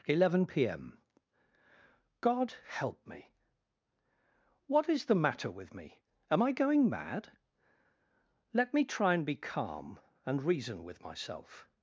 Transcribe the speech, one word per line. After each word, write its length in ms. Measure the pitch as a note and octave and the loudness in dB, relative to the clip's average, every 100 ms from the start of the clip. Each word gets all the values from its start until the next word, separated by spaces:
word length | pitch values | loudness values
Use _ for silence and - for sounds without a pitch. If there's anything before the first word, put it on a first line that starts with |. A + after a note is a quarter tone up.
| - | 0
Eleven 400 | D#3 F3+ F3+ F3+ | 2 4 4 2
P 200 | E3 A#2 | 0 0
M 300 | D#2+ B1+ - _ _ _ _ _ _ _ - - _ _ _ | -2 -12 -20 _ _ _ _ _ _ _ -20 -20 _ _ _
God 340 | A#3+ B3 B3+ - | 0 2 -2 -4
help 400 | - - - - | -12 -6 -6 -6
me! 280 | - - - _ _ _ _ _ _ _ _ _ _ _ _ _ | -18 -18 -20 _ _ _ _ _ _ _ _ _ _ _ _ _
What 240 | - D4 D#4 | 0 2 2
is 160 | D4+ | -2
the 80 | - | 2
matter 380 | F#3+ D3+ - A#2+ | 4 4 0 -8
with 240 | F#2 F#2+ | -8 -12
me? 240 | - - - _ _ _ | -14 -16 -20 _ _ _
Am 100 | D#3+ | 2
I 100 | B3 | 2
going 360 | C4 C#4 D4 B3 | 2 2 4 4
mad? 480 | - D#3 D3+ - _ _ _ _ _ _ _ _ _ _ _ _ | 0 -6 -8 -10 _ _ _ _ _ _ _ _ _ _ _ _
Let 220 | A3+ B3 | -2 2
me 100 | D4 | 2
try 300 | C#4+ - G3 | 0 2 4
and 140 | F3 D3 | 4 2
be 80 | |
calm 640 | C#3 - D#3 G#2 D2+ C#2+ G2+ _ _ | -4 -4 -4 -4 -6 -12 -16 _ _
and 160 | - C#3 | -4 -2
reason 440 | C#3+ E3+ A#2 F#2+ | 0 0 -2 -10
with 160 | E2+ F2+ | -12 -12
myself. 680 | E2 D#2+ - D#2 - - - _ | -12 -10 -10 -10 -14 -20 -20 _